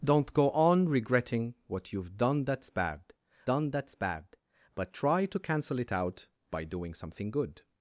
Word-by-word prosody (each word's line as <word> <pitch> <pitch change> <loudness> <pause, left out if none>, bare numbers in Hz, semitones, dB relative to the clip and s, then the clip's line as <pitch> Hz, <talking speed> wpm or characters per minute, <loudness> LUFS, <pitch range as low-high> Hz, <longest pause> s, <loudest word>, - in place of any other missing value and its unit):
Don't 145 0 +4
go 145 -2 +6
on 175 +4 +6
regretting 120 -3 +2
what 95 0 -7
you've 95 -1 -6
done 135 +5 +3
that's 135 -1 -3
bad 85 -5 -2 0.4
done 145 +4 +2
that's 140 -1 -4
bad, 90 -5 -3 0.5
but - - -5
try 165 +7 +3
to 200 +1 -3
cancel 155 -6 -1
it 120 -3 -3
out 90 -1 -2 0.2
by 80 - -4
doing 85 0 -7
something 95 +6 -7
good. 145 - -3
125 Hz, 170 wpm, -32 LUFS, 95-145 Hz, 0.5 s, go